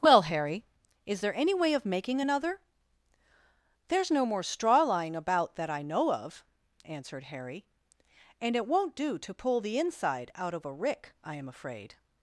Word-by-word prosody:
"Well, 300 - +11
Harry, 160 +4 -2 0.4
is 205 -1 -3
there 205 -1 0
any 310 - +3
way 335 -5 +3
of 265 -5 -1
making 200 +8 -1
another?" 285 +7 0 1.3
"There's 365 +1 +2
no 280 -5 +4
more 205 -5 -1
straw 225 - +5
lying 170 - 0
about 170 +1 0
that 165 -1 -4
I 145 -1 -3
know 240 - +1
of," - - -8 0.4
answered 140 -3 -11
Harry; 135 +6 -11 0.7
"and 235 +1 -1
it 235 -2 +1
won't 360 +1 +1
do 290 +1 -3
to 195 - -10
pull 250 +4 0
the 215 +2 -3
inside 280 - -1
out 180 -1 -5
of 165 -3 -7
a 140 - -6
rick, 135 - -4
I 155 - -10
am 140 -2 -10
afraid." 120 -5 -12
205 Hz, 175 wpm, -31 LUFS, -, 1.3 s, Well